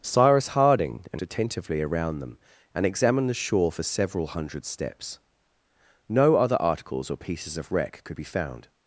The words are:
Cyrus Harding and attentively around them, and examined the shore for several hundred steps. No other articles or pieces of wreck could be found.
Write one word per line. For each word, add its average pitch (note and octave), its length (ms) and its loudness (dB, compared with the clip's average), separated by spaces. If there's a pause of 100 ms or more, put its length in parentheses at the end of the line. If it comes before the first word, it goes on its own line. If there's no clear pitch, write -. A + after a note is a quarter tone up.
Cyrus C3+ 480 4
Harding A#2+ 640 2
and - 80 -6
attentively F2+ 600 -4
around D#2+ 380 -2
them, B1 200 -10 (340)
and F#2 120 0
examined B2+ 440 2
the A#2+ 60 -2
shore F2+ 360 2
for - 120 -8
several F2+ 440 -2
hundred D2+ 380 -8
steps. - 540 -10 (880)
No C#3 260 4
other A#2+ 220 2
articles D2+ 520 -2
or D2 80 -6
pieces D#2+ 400 -8
of D#2+ 140 -8
wreck - 320 -2
could - 140 -12
be - 100 -10
found. C#2 440 -6 (180)